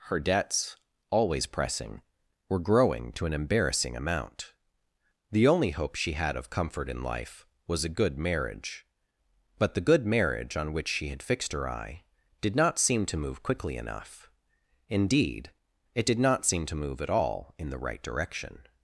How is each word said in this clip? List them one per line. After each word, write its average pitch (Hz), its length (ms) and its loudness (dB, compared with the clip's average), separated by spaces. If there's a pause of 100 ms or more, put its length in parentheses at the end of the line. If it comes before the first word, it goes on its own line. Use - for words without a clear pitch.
Her 90 140 0
debts, - 580 0 (340)
always 92 360 2
pressing, 58 560 -4 (460)
were 90 200 0
growing 82 440 4
to - 140 -4
an 78 80 0
embarrassing 73 600 0
amount. 71 580 -4 (760)
The 107 160 6
only 147 260 6
hope 76 220 -4
she - 200 -4
had 76 220 0
of 64 140 -8
comfort 76 400 -2
in 62 140 -6
life 60 420 -8 (220)
was 82 160 0
a 82 120 -4
good 85 220 2
marriage; 71 680 -4 (720)
but 104 160 2
the 92 100 -2
good 147 220 6
marriage 73 500 0
on 78 160 -2
which 78 160 -2
she 76 220 -4
had 69 120 -10
fixed - 300 -2
her 69 160 -4
eye 58 360 -8 (360)
did 104 160 0
not 156 240 2
seem 110 280 2
to 87 100 -4
move 69 260 -4
quickly 82 320 -2
enough 55 520 -10 (600)
indeed, 101 640 2 (420)
it 120 120 0
did 117 120 4
not 131 280 4
seem 82 200 0
to 80 80 -6
move 71 280 -4
at 73 80 -4
all 64 500 0
in 76 100 -6
the 65 80 -8
right 60 240 -6
direction. - 640 -6 (180)